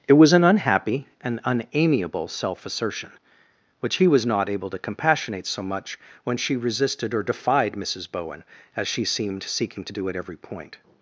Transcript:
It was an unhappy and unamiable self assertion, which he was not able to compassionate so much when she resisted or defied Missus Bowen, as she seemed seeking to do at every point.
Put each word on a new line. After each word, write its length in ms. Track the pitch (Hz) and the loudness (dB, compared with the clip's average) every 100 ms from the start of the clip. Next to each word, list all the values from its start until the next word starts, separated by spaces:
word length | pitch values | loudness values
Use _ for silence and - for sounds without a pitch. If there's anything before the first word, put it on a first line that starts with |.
| - | 8
It 60 | |
was 200 | 143 156 | 8 10
an 100 | 175 | 8
unhappy 640 | 175 208 131 98 - 127 - _ | 6 4 2 2 0 -4 -8 _
and 160 | 123 117 | -6 -4
unamiable 800 | 123 123 - 147 160 131 85 87 82 | -2 -2 -2 0 2 2 0 -6 -6
self 380 | - 101 92 | -6 -6 -6
assertion, 460 | 101 - 113 - - - _ _ _ _ _ _ | -10 -6 -6 -6 -14 -20 _ _ _ _ _ _
which 160 | 123 - | -6 2
he 100 | 185 | 4
was 180 | 139 | 6
not 240 | 113 104 98 | 4 0 0
able 200 | 101 95 | -4 -6
to 80 | 95 | -8
compassionate 680 | - 104 160 151 - 98 | -8 -4 0 0 -2 -8
so 160 | - - | -8 -8
much 360 | 95 98 - - - - | -6 -6 -8 -18 -20 -10
when 140 | - 120 | -6 -4
she 200 | - 131 | -4 -2
resisted 560 | 120 110 135 - 113 | -2 -2 -4 -2 -4
or 100 | 113 | -4
defied 520 | 98 - - 139 107 | -4 -2 0 2 0
Missus 320 | 101 87 92 85 | -4 -8 -8 -8
Bowen, 360 | 92 82 73 - - _ | -8 -8 -12 -18 -20 _
as 120 | - 101 | -8 -6
she 180 | - | -4
seemed 380 | 110 - 107 95 | -4 -4 -4 -6
seeking 400 | - - 113 - | -8 -6 -6 -6
to 100 | 92 | -10
do 180 | 104 95 | -6 -6
at 80 | 90 | -6
every 220 | 87 80 | -10 -14
point. 400 | - 92 73 - _ _ | -14 -14 -14 -20 _ _